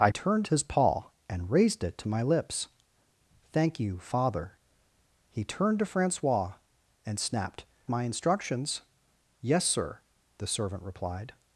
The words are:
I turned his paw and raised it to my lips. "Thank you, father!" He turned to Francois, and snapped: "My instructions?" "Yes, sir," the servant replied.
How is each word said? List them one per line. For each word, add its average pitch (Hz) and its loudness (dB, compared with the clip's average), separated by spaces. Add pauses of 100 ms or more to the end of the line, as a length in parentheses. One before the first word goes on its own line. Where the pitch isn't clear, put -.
I 107 8
turned 202 2
his 151 2
paw - 2 (180)
and 90 -4
raised 208 4
it 85 -4
to - -4
my 110 0
lips. - 0 (840)
"Thank 160 2
you, 98 -2
father!" 123 -2 (760)
He 107 -4
turned 208 0
to 208 0
Francois, 135 0 (520)
and 104 -4
snapped: - -4 (240)
"My 120 -2
instructions?" 135 -2 (580)
"Yes, 151 2
sir," - -2 (360)
the 101 -8
servant 98 -4
replied. 95 -8 (240)